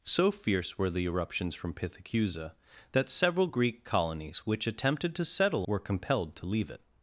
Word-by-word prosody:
So 190 +4 +5
fierce 100 - -1
were 95 -2 +1
the 90 0 -1
eruptions 90 0 -2
from 85 -2 -6
Pithecusa, 90 -3 -3 0.4
that 130 +1 +2
several 180 +1 +5
Greek 120 -6 0
colonies 80 -2 -1
which 110 +1 -1
attempted 135 +9 0
to 175 -1 0
settle 180 - +3
were 105 +1 0
compelled 90 -5 -2
to - - -11
leave 105 +3 -1
it. - - -14
105 Hz, 170 wpm, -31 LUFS, 90-135 Hz, 0.4 s, So